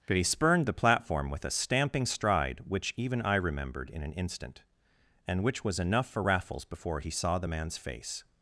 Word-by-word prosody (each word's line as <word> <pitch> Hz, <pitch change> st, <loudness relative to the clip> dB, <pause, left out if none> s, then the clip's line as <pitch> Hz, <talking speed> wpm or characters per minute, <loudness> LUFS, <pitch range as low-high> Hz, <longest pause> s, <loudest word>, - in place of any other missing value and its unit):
But 95 Hz, -, +2 dB
he 90 Hz, -, +4 dB
spurned 160 Hz, -, +5 dB
the -, -, 0 dB
platform 80 Hz, -, +3 dB
with 70 Hz, -, -7 dB
a -, -, -4 dB
stamping 140 Hz, +1 st, +2 dB
stride 90 Hz, -, +1 dB
which 95 Hz, 0 st, -2 dB
even 125 Hz, 0 st, -2 dB
I 100 Hz, -2 st, +2 dB
remembered 70 Hz, -9 st, -3 dB
in 80 Hz, -, -9 dB
an 75 Hz, +2 st, -8 dB
instant, 90 Hz, +2 st, -7 dB, 0.6 s
and 90 Hz, +2 st, -1 dB
which 130 Hz, +1 st, 0 dB
was 100 Hz, -6 st, -1 dB
enough 115 Hz, +8 st, +1 dB
for 110 Hz, -5 st, -3 dB
Raffles 95 Hz, -1 st, 0 dB
before -, -, -6 dB
he -, -, -8 dB
saw 85 Hz, +2 st, 0 dB
the 90 Hz, -1 st, -5 dB
man's 80 Hz, 0 st, -4 dB
face. -, -, -8 dB
95 Hz, 200 wpm, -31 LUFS, 80-115 Hz, 0.6 s, spurned